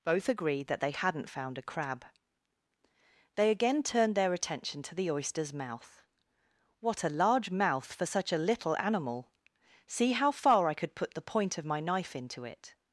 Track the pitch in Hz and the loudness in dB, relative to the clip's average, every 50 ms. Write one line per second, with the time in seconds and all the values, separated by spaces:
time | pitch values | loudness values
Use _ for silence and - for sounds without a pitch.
0 | _ 165 165 196 - - 240 - 175 156 143 139 135 - 147 - - 143 139 - | _ 2 0 2 2 0 -2 0 0 0 0 0 -2 -4 -2 0 0 -2 -2 0
1 | - 190 165 151 - - - 139 131 131 127 131 - - - 165 147 135 131 131 | 0 0 0 0 -8 -8 -8 -8 -8 -6 -8 -10 -12 -8 -6 -6 -4 -4 -6 -8
2 | - - _ _ _ _ _ _ _ _ _ _ _ _ _ _ _ _ _ _ | -10 -20 _ _ _ _ _ _ _ _ _ _ _ _ _ _ _ _ _ _
3 | _ _ _ _ _ _ _ - 208 220 220 196 233 240 277 302 277 - - 240 | _ _ _ _ _ _ _ 2 4 4 4 4 2 2 2 2 0 2 4 4
4 | 226 220 208 196 190 185 180 170 - - 165 123 - - - 143 135 - 170 170 | 4 4 4 2 2 2 2 0 -2 -4 -6 -6 -6 -8 -10 -10 -12 -8 -4 -2
5 | 190 170 147 147 135 - - 160 156 139 143 143 135 123 117 120 - - - - | -2 0 0 -2 -2 -4 -4 -4 -4 -4 -6 -8 -6 -6 -8 -10 -12 -20 -20 -20
6 | _ _ _ _ _ _ _ _ _ _ _ _ _ _ _ _ 226 226 214 - | _ _ _ _ _ _ _ _ _ _ _ _ _ _ _ _ -2 -2 -2 0
7 | - 160 147 151 180 214 247 262 214 185 180 190 202 175 139 131 - - - - | -2 -2 2 4 4 6 6 4 2 0 0 2 2 2 2 0 -4 -8 -6 -4
8 | 180 - - 196 180 - 180 160 160 185 226 - - 165 156 - - 202 220 190 | -4 0 0 -2 0 0 0 0 2 2 0 0 0 -2 0 0 0 0 0 0
9 | 147 123 120 123 - _ _ _ _ _ _ _ _ _ - - _ - - - | -2 -4 -6 -8 -10 _ _ _ _ _ _ _ _ _ -20 -20 _ -12 -2 0
10 | 240 254 247 233 277 285 277 - - 285 240 202 175 156 151 - - 151 _ - | 2 2 2 2 2 2 0 4 6 6 6 6 6 2 0 -2 -6 -6 _ -6
11 | 190 - - 156 - - - 220 202 185 - - 147 156 151 151 156 170 180 190 | -6 -6 -6 -12 -12 -2 0 0 0 0 -2 -4 -4 -4 -4 -2 -2 -2 -2 -2
12 | 180 - - 135 123 123 - 127 123 117 - _ - - - _ _ _ | -2 -6 -8 -10 -10 -10 -10 -12 -12 -12 -14 _ -20 -20 -20 _ _ _